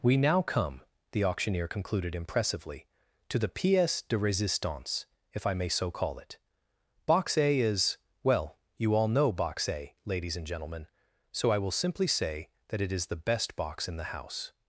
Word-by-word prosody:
"We 125 +2 +7
now 150 +7 +5
come," 75 - -1 0.3
the 105 - +1
auctioneer 90 -1 0
concluded 95 -2 -3
impressively, 85 -1 -2 0.4
"to - - 0
the 110 -4 0
pièce 185 - +3
de 115 - +1
résistance, 105 -2 0 0.3
if - - -6
I 100 - +3
may 90 -1 -2
so 90 0 +1
call - - -3
it. - - -15 0.7
Box 170 +3 +4
A 145 -3 +5
is 105 -5 +3 0.3
well, - - +2 0.2
you 110 -1 +2
all 110 0 +4
know 135 +3 +4
Box 90 - -1
A, 70 -1 -6
ladies 90 -4 -2
and 80 - -8
gentlemen, 80 -1 -7 0.4
so - - +2
I 105 - +4
will 100 -2 -2
simply 180 - +1
say 75 - 0 0.2
that 105 - -3
it 95 -1 -1
is 90 -1 -1
the - - -4
best 110 +7 -1
box - - -4
in 85 -2 -7
the 80 - -6
house. - - -7
100 Hz, 180 wpm, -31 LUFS, 85-120 Hz, 0.7 s, We